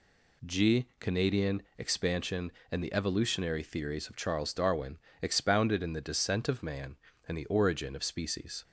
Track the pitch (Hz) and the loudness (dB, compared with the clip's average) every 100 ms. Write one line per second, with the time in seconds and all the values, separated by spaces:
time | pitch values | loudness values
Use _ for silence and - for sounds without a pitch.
0 | _ _ _ _ 90 90 107 120 123 _ | _ _ _ _ -4 4 6 6 0 _
1 | - 90 95 101 98 98 - - - - | -2 2 4 4 2 0 -4 -10 -4 0
2 | 90 87 - 92 87 - - 87 87 101 | 2 2 -2 -4 -4 -10 -6 -4 -2 0
3 | 98 95 117 - 85 80 80 85 73 76 | 2 2 0 0 -2 -2 -4 -4 -4 -4
4 | - - 92 80 73 - 90 82 67 82 | -6 -6 -2 -2 -2 0 2 2 -4 -10
5 | _ - 87 - - 104 110 101 87 80 | _ -8 -2 0 4 4 4 2 0 -4
6 | 76 76 - 101 117 127 82 69 67 73 | -4 -4 0 0 0 -4 -6 -8 -10 -14
7 | - _ - 82 73 104 98 76 69 69 | -20 _ -6 -6 0 4 4 2 -6 -6
8 | - - 80 - 82 - - | -6 -6 -6 -6 -8 -14 -14